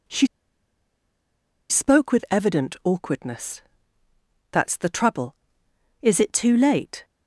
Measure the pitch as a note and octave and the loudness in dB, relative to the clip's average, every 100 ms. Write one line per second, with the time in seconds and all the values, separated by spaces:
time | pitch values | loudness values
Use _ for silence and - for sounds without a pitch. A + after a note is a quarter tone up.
0 | _ - C4+ _ _ _ _ _ _ _ | _ 0 0 _ _ _ _ _ _ _
1 | _ _ _ _ _ _ _ - - C#4+ | _ _ _ _ _ _ _ -4 4 2
2 | C#4 A#3+ - G3+ G3+ E3 D#3 - F3+ F3+ | 4 -2 0 0 0 0 -2 -4 -4 -4
3 | - F#3 B2+ A#2 - - _ _ _ _ | -4 -6 -6 -12 -12 -14 _ _ _ _
4 | _ _ _ _ _ - - - F3 - | _ _ _ _ _ -2 -2 -4 -6 0
5 | A#3 F#3 B2 _ _ _ _ _ _ _ | -2 -2 -10 _ _ _ _ _ _ _
6 | B3 G3 - - A#3+ A#3+ C#4 F#3+ - - | 0 2 0 0 2 4 4 2 -4 -18
7 | - _ | -20 _